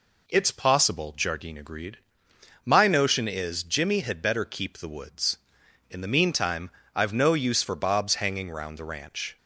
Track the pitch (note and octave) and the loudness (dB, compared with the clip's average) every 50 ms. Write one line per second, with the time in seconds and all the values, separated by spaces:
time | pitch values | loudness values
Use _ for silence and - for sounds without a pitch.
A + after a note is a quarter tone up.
0 | _ _ _ _ _ _ - G3 F#3+ - - - - C3 C3 D3 - - F2+ D#2 | _ _ _ _ _ _ 0 2 2 2 -4 2 4 4 4 6 4 0 0 -4
1 | D#2 D2+ D2+ - - F2+ E2 D2 - E2 D#2 D2 D2 D2+ D#2+ D#2 E2 G2 A2+ - | -6 -8 -4 -4 -2 -2 -2 -4 -6 -10 -10 -12 -12 -10 -10 -8 -8 -10 -12 -14
2 | _ _ _ _ _ _ _ _ - - - _ _ A#2+ C3+ F3+ G#3+ G3+ F3 C#3+ | _ _ _ _ _ _ _ _ -20 -20 -20 _ _ 4 6 6 8 8 6 4
3 | C#3 C3+ - - A2+ A2 F#2+ F#2+ F2+ E2+ E2+ F2 F2 E2+ - C#3 D#3+ G3 G#3 G3+ | 4 4 2 0 0 -2 -2 -2 -2 -2 -4 -6 -4 -2 0 0 2 2 0 0
4 | C#3 A#2 F#2+ D#2+ E2 G#2+ A2+ A#2 G#2 - - - G2 F2+ _ - - D#2+ D2+ D2 | 0 -4 -6 -2 0 0 0 0 -2 -4 -4 -6 -6 -6 _ -10 -10 -10 -8 -10
5 | C2+ - _ - - - - _ _ _ _ _ _ _ _ _ _ _ - F#2 | -10 -12 _ -4 -2 -2 -2 _ _ _ _ _ _ _ _ _ _ _ -10 -8
6 | F#2 G2+ A#2+ D#3 F3+ F3+ - - G#2 F2 E2+ E2 F2+ F2+ _ - _ _ _ - | -4 0 2 2 2 2 2 0 0 0 -2 -4 -6 -10 _ -20 _ _ _ 0
7 | G#2+ G2+ G2+ A#2+ C3+ D#3 E3 D#3 B2+ B2 A#2 - - - F#2 D2+ F#2 F#2 G2+ G#2 | 0 2 2 2 4 4 4 2 0 0 0 0 0 -2 -2 -2 0 2 2 2
8 | G#2 G2+ - - G#2 G2 F#2+ G2 F#2+ F2+ D#2+ D#2 D2+ D#2 D#2 D#2 D#2+ D#2 D#2+ D2 | 2 0 -2 -2 0 -4 -2 -4 -6 -6 -8 -8 -8 -8 -8 -10 -8 -8 -8 -10
9 | D2 D2+ - - - - - _ _ | -10 -12 -10 -10 -10 -10 -10 _ _